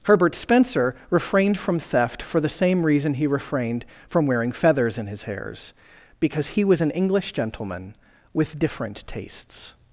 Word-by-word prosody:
Herbert 185 -4 +5
Spencer 235 - +3
refrained 195 +3 +3
from 185 -4 -1
theft 120 -5 0
for 165 - 0
the 155 -1 0
same 180 0 +2
reason 150 -1 +2
he 150 +3 0
refrained 125 -4 -2 0.2
from 170 -4 +2
wearing 120 -3 +1
feathers 130 -8 +2
in 115 -3 -6
his 105 +1 -9
hairs, 100 -3 -9 0.5
because 150 -2 0
he 210 - +1
was 185 -4 +4
an 160 -3 +2
English 190 +2 0
gentleman 100 -3 -6 0.4
with 155 -1 -1
different 115 -9 -4
tastes. - - -9
150 Hz, 155 wpm, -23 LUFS, 120-180 Hz, 0.5 s, Herbert